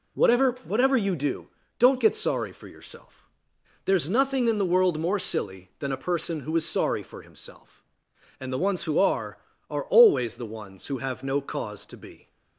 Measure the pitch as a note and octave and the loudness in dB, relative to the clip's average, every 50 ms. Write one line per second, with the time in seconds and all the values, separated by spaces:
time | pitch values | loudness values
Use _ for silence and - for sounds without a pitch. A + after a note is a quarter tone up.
0 | _ _ _ C3 D3+ F#3+ A#3+ A#3 C4+ B3+ A#3+ - - D#3 F#3+ A3+ B3 C4+ C4+ A#3+ | _ _ _ 2 4 4 4 4 2 0 0 -4 -8 -4 0 2 2 2 2 2
1 | G3 G3 F3+ C#3 C#3+ C#3+ A2+ F2+ E2 _ _ _ _ _ _ _ A#3 C4 C4+ - | 2 0 -2 0 0 -2 -2 -4 -8 _ _ _ _ _ _ _ 4 4 6 6
2 | A#3 G#3 - - - E3 C#3 B2 A2+ G2 F2+ - - G2 E2 D#2 - - - F#2 | 2 2 2 2 -2 -2 -2 -2 -4 -6 -8 -12 -14 -14 -12 -12 -12 -12 -12 -12
3 | F2+ - - - _ _ _ _ _ _ _ _ _ _ _ _ _ F#3 G3 F3 | -14 -20 -20 -20 _ _ _ _ _ _ _ _ _ _ _ _ _ 0 2 2
4 | C3+ D3+ G3 B3 C4+ C4 C4+ C4 A#3+ A3+ A3 G#3 G3 F3 F3 F#3 F#3 F#3 D#3 D3+ | 2 2 2 2 2 2 2 0 2 2 2 2 0 2 2 4 4 2 2 0
5 | D#3+ F3 G3+ F#3 - - - D3+ A2+ F#2+ F#2+ F#2+ F#2 _ _ _ C#3+ C#3 C#3 C3+ | -2 0 0 0 0 0 0 0 -2 -2 -8 -14 -14 _ _ _ -4 -4 -4 -4
6 | - F3+ F3 D#3+ - - E3 D3+ B2 D3+ D#3+ E3 D#3 - - G3 D#3+ C#3 A#2+ G#2+ | -2 -2 -2 -2 -2 -4 -6 -6 -4 -2 -2 0 0 0 0 0 0 0 -2 -2
7 | G2 - - G2 F2+ F2 D#2+ - - - F2+ - - _ - _ _ _ _ _ | -4 -8 -12 -14 -14 -12 -12 -12 -12 -12 -14 -18 -20 _ -20 _ _ _ _ _
8 | _ _ _ _ _ _ _ _ C3+ B2+ B2+ C3 F3 G3+ F#3+ E3 - E3 D3 E3 | _ _ _ _ _ _ _ _ -8 -6 -4 -2 0 -2 -2 -2 -4 -2 2 2
9 | G3 F#3 D3 B2 A2 G#2 - _ _ _ _ _ _ _ D3+ D3 C#3 - F3+ A3+ | 2 2 0 -2 -6 -10 -12 _ _ _ _ _ _ _ -6 -6 -4 4 6 8
10 | A#3+ G#3 D3+ C3 B2 A2+ - A#2+ B2 G#2 A2 A2 G#2 G2 G2 F#2+ - - C#3+ A#2 | 8 8 6 2 -2 -4 -4 -8 -8 -8 -8 -10 -10 -12 -12 -14 -8 -6 -6 -4
11 | C3+ C3+ B2 - C3+ C3+ C3+ C#3+ C#3 - - D3 A#2+ G#2+ G#2+ G2+ - - - G#2+ | -4 -4 -6 -4 -4 -2 -2 -2 -2 -2 -6 -4 -4 -6 -8 -10 -10 -12 -12 -12
12 | F#2+ G2 E2+ - _ _ _ _ _ _ _ | -12 -14 -16 -18 _ _ _ _ _ _ _